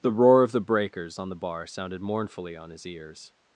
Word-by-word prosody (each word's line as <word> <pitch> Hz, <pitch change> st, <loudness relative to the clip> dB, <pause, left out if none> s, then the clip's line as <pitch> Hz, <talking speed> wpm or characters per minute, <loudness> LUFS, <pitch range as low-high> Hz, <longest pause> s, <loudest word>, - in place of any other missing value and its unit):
The 125 Hz, -, +2 dB
roar 125 Hz, +3 st, +8 dB
of 125 Hz, -3 st, +2 dB
the 125 Hz, -1 st, 0 dB
breakers 100 Hz, -6 st, -3 dB
on 95 Hz, 0 st, -8 dB
the 95 Hz, -, -9 dB
bar 85 Hz, -1 st, -9 dB
sounded 95 Hz, +1 st, -10 dB
mournfully 100 Hz, -5 st, -7 dB
on 80 Hz, +1 st, -17 dB
his 80 Hz, +1 st, -16 dB
ears. 80 Hz, -3 st, -16 dB
95 Hz, 220 wpm, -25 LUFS, 85-110 Hz, -, roar